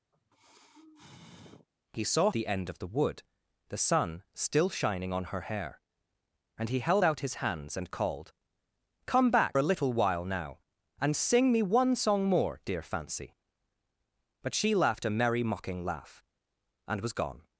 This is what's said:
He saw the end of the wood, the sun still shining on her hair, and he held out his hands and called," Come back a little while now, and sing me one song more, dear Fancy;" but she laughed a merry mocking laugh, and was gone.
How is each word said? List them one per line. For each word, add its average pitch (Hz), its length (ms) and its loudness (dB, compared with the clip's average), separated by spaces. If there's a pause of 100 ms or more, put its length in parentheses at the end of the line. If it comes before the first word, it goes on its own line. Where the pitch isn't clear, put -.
(1900)
He 113 100 -4
saw 180 280 2
the 117 160 -2
end 95 220 -2
of 87 100 -12
the 95 80 -8
wood, 117 360 -2 (460)
the 104 80 -8
sun 95 460 -2 (100)
still 165 360 0
shining 92 440 -2
on 92 120 -2
her 92 160 -6
hair, 95 400 -8 (760)
and 113 120 -4
he 127 100 -2
held 180 260 2
out 156 180 2
his 135 140 -6
hands 82 420 -4
and 92 140 -6
called," 80 420 -4 (760)
Come 254 240 4
back 170 280 2
a 143 120 4
little 143 240 2
while 95 320 2
now, 87 340 -4 (420)
and 147 160 2
sing 254 340 4
me 226 120 4
one 247 340 4
song 202 280 2
more, 120 400 2
dear 87 180 -2
Fancy;" 71 520 -8 (1080)
but 117 120 -4
she 214 200 2
laughed 131 300 2
a 110 60 2
merry 120 320 2
mocking 95 420 -4
laugh, 82 380 -8 (640)
and 98 160 -4
was - 100 -4
gone. 71 300 -6 (160)